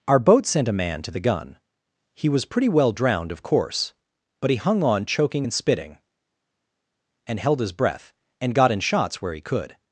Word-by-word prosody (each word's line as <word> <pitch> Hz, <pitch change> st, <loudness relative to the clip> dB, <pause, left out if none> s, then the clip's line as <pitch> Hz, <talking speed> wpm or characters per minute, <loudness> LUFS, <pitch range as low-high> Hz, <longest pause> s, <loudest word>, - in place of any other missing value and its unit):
Our 135 Hz, 0 st, +6 dB
boat 230 Hz, -, +7 dB
sent 145 Hz, -7 st, +1 dB
a 115 Hz, -, 0 dB
man 85 Hz, -5 st, -3 dB
to -, -, -8 dB
the -, -, -6 dB
gun. -, -, -2 dB, 0.6 s
He -, -, -2 dB
was 140 Hz, -4 st, +1 dB
pretty 250 Hz, +1 st, 0 dB
well 145 Hz, -, +4 dB
drowned, 105 Hz, -7 st, -1 dB
of 85 Hz, -, -12 dB
course, -, -, 0 dB, 0.5 s
but 135 Hz, -, 0 dB
he 135 Hz, -, +4 dB
hung 190 Hz, -, 0 dB
on, 105 Hz, -8 st, +2 dB
choking 145 Hz, +1 st, 0 dB
and 120 Hz, -, -4 dB
spitting, 75 Hz, -1 st, -1 dB, 1.3 s
and 115 Hz, -3 st, -5 dB
held 145 Hz, +6 st, +1 dB
his 105 Hz, -6 st, -3 dB
breath, 85 Hz, -, -3 dB, 0.3 s
and 125 Hz, -2 st, -2 dB
got 130 Hz, -2 st, +6 dB
in 100 Hz, -3 st, -2 dB
shots -, -, 0 dB
where 90 Hz, -3 st, -5 dB
he 75 Hz, -, -11 dB
could. -, -, -5 dB
120 Hz, 200 wpm, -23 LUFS, 100-145 Hz, 1.3 s, boat